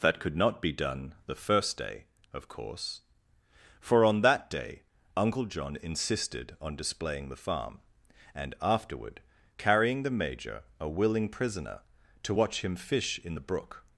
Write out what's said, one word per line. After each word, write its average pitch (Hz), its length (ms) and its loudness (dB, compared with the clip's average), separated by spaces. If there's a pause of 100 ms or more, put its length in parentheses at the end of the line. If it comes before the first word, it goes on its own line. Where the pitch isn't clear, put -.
That 80 180 4
could 78 160 -4
not 104 260 2
be 82 100 2
done 67 420 -4 (140)
the - 80 -6
first - 420 0
day, 52 280 -10 (280)
of - 140 -10
course, - 540 -10 (800)
for 117 240 6
on 107 180 6
that 127 280 4
day 65 320 -6 (340)
Uncle 113 300 2
John 73 360 -6
insisted 78 800 -4
on 78 160 -6
displaying 71 540 -4
the 65 60 -8
farm 62 440 -6 (540)
and 71 280 -6
afterward 78 600 -2 (360)
carrying 113 440 4
the 135 80 -2
Major 67 540 -4 (160)
a 78 80 -4
willing 107 400 2
prisoner 92 540 -4 (420)
to 107 100 -2
watch 104 320 2
him 90 140 -2
fish - 480 -2
in 82 120 -6
the 80 60 -6
brook. - 460 -6 (120)